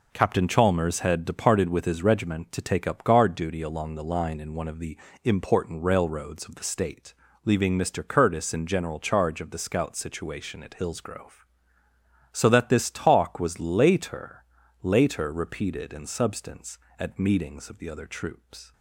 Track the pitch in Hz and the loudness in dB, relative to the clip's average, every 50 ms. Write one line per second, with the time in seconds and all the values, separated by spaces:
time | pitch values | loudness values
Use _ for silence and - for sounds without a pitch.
0 | _ _ _ - 110 101 - 98 90 87 - - 117 104 90 82 82 85 90 - | _ _ _ 0 0 2 4 0 0 4 4 4 6 6 4 2 0 0 -2 0
1 | - 92 87 82 82 90 87 - - 123 110 101 92 87 87 85 - 90 82 80 | 0 0 0 0 -2 -6 -8 2 4 4 6 6 4 2 0 0 0 -2 -4 2
2 | 85 104 110 107 95 85 82 80 85 _ - - - - 98 87 - 85 80 _ | 4 4 4 4 0 -6 -6 -8 -8 _ -10 -10 -4 -2 -2 -2 -2 -4 -8 _
3 | - - 113 120 117 95 82 85 85 80 78 82 80 78 80 78 78 80 78 78 | 2 4 6 6 6 4 2 -2 -6 -4 -4 -6 -6 -6 -6 -6 -6 -6 -8 -8
4 | 76 80 87 87 85 80 80 76 76 76 78 80 80 78 78 80 82 80 76 _ | -6 -2 -2 -2 -2 -2 -4 -6 -8 -8 -8 -6 -6 -6 -6 -8 -8 -10 -10 _
5 | - - - - _ 123 104 92 - - 117 95 - - 85 80 80 92 95 95 | -18 -20 -20 -4 _ 0 0 0 2 2 2 2 2 -4 -8 -2 2 4 4 4
6 | 87 82 78 76 71 - 80 - - - - - - - - - 92 76 - _ | 2 0 -2 -6 -8 -10 -14 -14 -14 -16 -14 -10 -10 -8 -4 -4 -6 -6 -6 _
7 | _ - _ _ _ _ _ _ _ 110 104 95 98 95 92 92 90 - - - | _ -20 _ _ _ _ _ _ _ 2 2 4 4 2 2 0 0 -2 -4 -8
8 | 78 _ - 147 139 104 82 78 - - - 82 82 80 98 92 87 85 78 76 | -10 _ 4 4 4 4 2 -2 -6 -4 -4 -4 -2 -2 -2 -2 -2 -4 -8 -8
9 | - - 110 104 92 82 80 - 92 - - - - - - 92 - - - - | -4 0 2 2 2 0 -2 -6 -10 -10 -10 -10 -8 -4 -4 -4 -4 -4 -6 -10
10 | - - - - - 78 73 73 - - - - - - - - 92 87 78 - | -10 -10 -10 -10 -8 -8 -8 -10 -10 -12 -14 -14 -16 -16 -8 -6 -6 -6 -6 -8
11 | _ - - - - - _ _ _ _ _ _ _ _ _ _ _ _ _ _ | _ -14 -16 -16 -16 -18 _ _ _ _ _ _ _ _ _ _ _ _ _ _
12 | _ _ _ _ _ _ _ - - 113 113 123 120 - 127 117 - - _ - | _ _ _ _ _ _ _ 2 4 6 6 6 6 4 2 2 2 -2 _ 0
13 | - 160 143 101 82 - _ - 87 82 87 - 85 82 87 104 135 170 196 - | 4 6 6 6 4 0 _ -4 -4 -4 -4 -4 -4 -2 2 4 6 6 4 2
14 | - - - - - - - - _ _ _ _ _ _ _ _ - 92 98 113 | -2 -8 -12 -12 -14 -16 -18 -20 _ _ _ _ _ _ _ _ -2 2 4 4
15 | 139 - - - 78 73 76 82 92 - - - 104 92 80 - 82 80 76 73 | 4 4 2 -4 -4 -4 -4 -6 -6 -6 -4 -4 -4 -4 -4 -6 -10 -10 -12 -14
16 | 73 - - - 123 113 104 - - - - - - - - _ _ _ _ - | -12 -12 -2 -2 -2 -2 -2 -6 -14 -14 -16 -16 -16 -18 -18 _ _ _ _ -10
17 | 92 - - - 92 95 101 92 80 73 71 71 - - - _ 87 82 76 76 | -10 -8 -4 -2 0 2 2 0 0 -6 -12 -16 -16 -16 -16 _ -12 -12 -10 -12
18 | 80 - - - - 104 - _ _ _ - - - - _ _ | -14 -14 -10 -8 -8 -10 -10 _ _ _ -20 -20 -20 -20 _ _